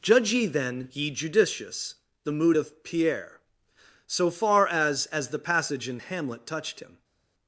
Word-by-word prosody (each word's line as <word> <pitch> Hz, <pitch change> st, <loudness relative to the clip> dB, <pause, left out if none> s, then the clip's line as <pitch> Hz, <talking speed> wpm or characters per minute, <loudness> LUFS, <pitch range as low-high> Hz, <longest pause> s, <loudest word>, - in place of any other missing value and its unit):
Judge 225 Hz, +2 st, +6 dB
ye, 245 Hz, -3 st, +3 dB
then, 130 Hz, -5 st, -3 dB
ye 145 Hz, +2 st, -3 dB
Judicious, 155 Hz, +4 st, 0 dB, 0.3 s
the 150 Hz, -, -4 dB
mood 160 Hz, +2 st, +4 dB
of 150 Hz, 0 st, -2 dB
Pierre, 165 Hz, -1 st, -1 dB, 0.7 s
so 180 Hz, -1 st, +1 dB
far 200 Hz, +3 st, +4 dB
as 150 Hz, -4 st, +2 dB
as 150 Hz, -5 st, -3 dB
the 150 Hz, -, -5 dB
passage 145 Hz, -7 st, 0 dB
in 125 Hz, -2 st, -8 dB
Hamlet 145 Hz, -10 st, -7 dB
touched 155 Hz, 0 st, -6 dB
him. -, -, -20 dB
155 Hz, 155 wpm, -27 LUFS, 145-170 Hz, 0.7 s, Judge